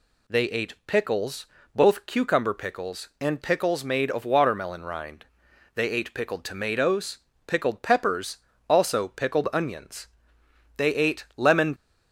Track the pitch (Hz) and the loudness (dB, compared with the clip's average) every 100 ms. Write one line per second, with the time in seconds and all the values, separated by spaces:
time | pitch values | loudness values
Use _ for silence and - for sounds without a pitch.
0 | _ _ _ 117 120 113 107 - - 208 | _ _ _ 0 0 -2 -6 -10 0 0
1 | 208 110 113 - - _ _ - 185 196 | 2 -2 -2 -8 -16 _ _ 4 4 4
2 | - 240 247 143 110 101 98 - 92 90 | -4 -4 2 2 2 -4 -8 -8 -10 -10
3 | - _ 143 147 - 175 175 170 135 131 | -16 _ -4 -4 -2 0 0 -2 -2 -2
4 | 135 117 120 135 131 104 92 87 85 82 | -2 -4 2 4 4 2 -6 -8 -8 -8
5 | 78 76 - _ _ _ _ - 117 117 | -10 -14 -20 _ _ _ _ -4 -2 -2
6 | 110 - 117 95 - 95 107 113 151 196 | -6 -8 -6 -6 -8 -6 -4 0 0 0
7 | - - _ _ - 170 131 107 - 147 | -4 -14 _ _ -4 -2 -2 -4 2 2
8 | - 90 98 - _ _ - 160 185 110 | 2 -4 -8 -14 _ _ 4 4 6 0
9 | 95 - 131 156 - 156 156 82 - - | -2 -2 -2 0 0 -2 -4 -8 -14 -18
10 | - _ _ _ _ _ _ - 147 139 | -18 _ _ _ _ _ _ -2 0 2
11 | 156 - - - 131 165 156 - _ _ | 0 -2 -14 2 4 6 2 -2 _ _
12 | _ | _